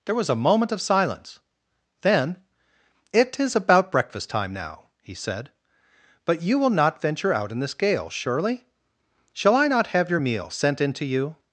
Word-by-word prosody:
There 205 - -2
was 230 -8 -1
a 130 - +3
moment 215 - +3
of 215 -4 -3
silence; 195 -2 0 0.6
then, 175 +8 +2 0.7
"It 250 +4 +3
is 270 -3 0
about 190 -3 +5
breakfast 130 -6 -2
time 100 -3 -3
now," 80 -5 -11 0.2
he - - -16
said, - - -8 0.7
"but 170 -1 0
you 215 +11 +1
will 275 -1 +3
not 155 -8 +2
venture 155 +5 0
out 105 -6 -3
in 115 - -6
this 140 0 -4
gale, 200 0 -1
surely? 220 - -3 0.7
Shall 200 +2 +4
I 290 +3 +5
not 240 -6 +2
have 180 -3 0
your 170 -1 +1
meal 125 -8 -3
sent 145 0 -1
in 140 -1 +1
to 145 +3 -6
you?" 135 +3 -3
175 Hz, 180 wpm, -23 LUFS, 135-220 Hz, 0.7 s, about